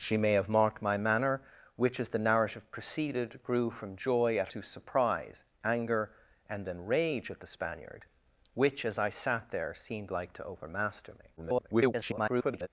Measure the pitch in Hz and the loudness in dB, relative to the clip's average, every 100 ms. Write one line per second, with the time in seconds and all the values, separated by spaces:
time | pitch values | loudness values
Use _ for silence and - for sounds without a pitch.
0 | - 107 107 104 95 110 110 - 104 101 | 2 2 6 4 4 4 4 2 0 0
1 | 107 110 135 135 - - - - 123 123 | 2 2 2 -2 -6 -20 -20 0 0 2
2 | 117 113 110 113 107 110 - - - - | -2 0 4 4 4 -2 -12 -12 -6 -4
3 | 151 127 117 - - 123 117 - 101 95 | -2 -2 -4 -8 0 2 2 -2 -10 -4
4 | 135 120 117 110 95 110 - 95 - 139 | 0 2 4 2 -2 -6 -8 -12 -2 2
5 | 120 87 - - _ _ 110 120 113 113 | 4 2 -2 -14 _ _ 0 0 2 0
6 | 104 - - _ - 104 92 87 92 135 | 0 -8 -20 _ -8 -6 -4 -6 0 0
7 | 165 131 - 92 - - 85 80 65 - | 2 -2 -6 -10 -12 -6 -6 -6 -12 -16
8 | - _ _ _ _ - 139 139 117 104 | -20 _ _ _ _ 2 2 2 -4 0
9 | 104 - 135 117 - 95 78 - - 110 | -2 0 -2 -2 -2 -4 -4 -6 -8 -8
10 | 95 90 90 - - 90 78 92 104 - | -4 -4 -6 -10 -10 -10 -8 -2 -2 -2
11 | - - - - 82 123 - 110 127 117 | -16 -20 -20 -12 -2 -2 2 4 4 2
12 | - 107 107 123 135 117 - | -4 -2 2 2 0 -2 -6